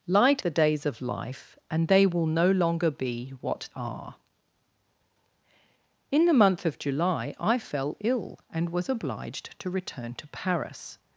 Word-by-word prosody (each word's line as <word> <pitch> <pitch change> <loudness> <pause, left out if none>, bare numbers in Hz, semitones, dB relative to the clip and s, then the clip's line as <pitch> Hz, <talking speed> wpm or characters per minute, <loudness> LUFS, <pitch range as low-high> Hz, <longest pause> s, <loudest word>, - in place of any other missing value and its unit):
Light 230 +10 +5
the 175 - -1
days 155 -1 +2
of 130 -4 -3
life, 130 +1 -7
and 165 +1 +1
they 195 0 +7
will 170 -3 +1
no 165 +4 +3
longer 170 -2 +2
be 130 -2 -5
what - - -4
are. - - -8 2.0
In 315 +4 +5
the 340 - +5
month 195 -7 +6
of 160 - 0
July, 160 +6 -1
I 230 +3 +3
fell 145 - -4
ill 230 -1 -2
and 165 +1 -2
was 175 +1 -2
obliged 260 -4 -5
to 185 - -5
return 135 -10 -6
to 150 - -11
Paris. 180 +1 -4
170 Hz, 150 wpm, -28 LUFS, 150-195 Hz, 2.0 s, they